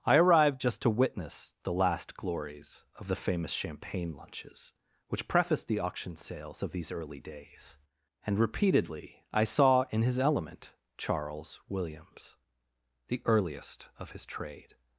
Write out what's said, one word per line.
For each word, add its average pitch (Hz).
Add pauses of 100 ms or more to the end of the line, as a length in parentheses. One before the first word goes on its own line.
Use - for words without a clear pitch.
I 120
arrived 156
just 123
to 127
witness 107
the 92
last 90
glories 73 (100)
of 95
the 92
famous 87
champagne 85
lunches, - (380)
which -
prefaced 170
the 104
auction 87
sales 76
of 90
these 87
early 78
days, - (460)
and 101
repeatedly 110 (100)
I 107
saw 131
in 110
his 123
element 113 (240)
Charles 76
Williams, 80 (680)
the 127
earliest 90 (100)
of 92
his -
trade. - (240)